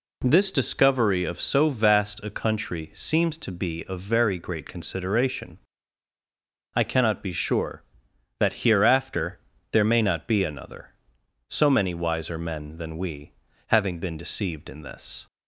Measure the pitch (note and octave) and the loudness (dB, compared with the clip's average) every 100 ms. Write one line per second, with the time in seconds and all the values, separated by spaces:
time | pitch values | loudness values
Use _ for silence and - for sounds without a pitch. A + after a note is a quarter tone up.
0 | _ _ B2+ D#3+ G3+ - - - C#3 C3 | _ _ 4 4 4 -2 -2 2 2 4
1 | A2 F#2 E2 F2 - C#3 D#3 A#2+ G#2+ G#2 | 2 2 -2 -4 -2 2 2 2 4 4
2 | G#2 - G#2+ - A2 G#2+ - E2+ D#2+ - | 2 -6 -8 -2 0 0 -2 -6 -6 -8
3 | - D#3+ E3+ D#3 - F2+ F#2 E2 - F#2 | -2 2 0 -2 -8 -4 -4 -4 -6 -8
4 | G2 A2+ A2+ F#2 - E2 - F2+ - F#2+ | 0 2 2 0 -4 -6 -6 -8 -4 -4
5 | F#2 G#2+ C3 - - E2+ _ _ _ _ | 0 0 0 -4 -12 -16 _ _ _ _
6 | _ _ _ _ _ _ _ A#2+ A#2 C3 | _ _ _ _ _ _ _ -2 0 2
7 | A#2 G2+ F#2+ F2 - A#2 D#2 D2 _ _ | 2 0 -4 -4 0 0 0 -8 _ _
8 | _ _ _ _ G2+ - A#2+ G#2 G#2+ C3 | _ _ _ _ -2 2 2 6 6 4
9 | - E2+ E2 - _ _ _ A2 G#2+ A#2 | 0 -4 -4 -8 _ _ _ 2 4 4
10 | G#2 E2 - G#2+ E2+ C#2 - - - _ | 2 0 0 2 2 -4 -10 -14 -16 _
11 | _ _ _ _ _ - D3 B2+ F#2+ E2+ | _ _ _ _ _ 2 4 4 2 0
12 | E2+ E2 D#2+ E2 E2 D#2 D2+ D#2+ D#2+ D#2+ | 0 0 -2 -4 -2 -4 -6 -8 -6 -4
13 | F2+ D2 D2 _ _ _ _ A2+ G2 F2 | -4 -6 -14 _ _ _ _ 2 2 -2
14 | F2 D#2+ - - F#2+ D#2+ D2 C#2+ C#2 G1+ | -4 -4 -4 -2 -2 -4 -10 -10 -10 -12
15 | - - - _ | -12 -12 -14 _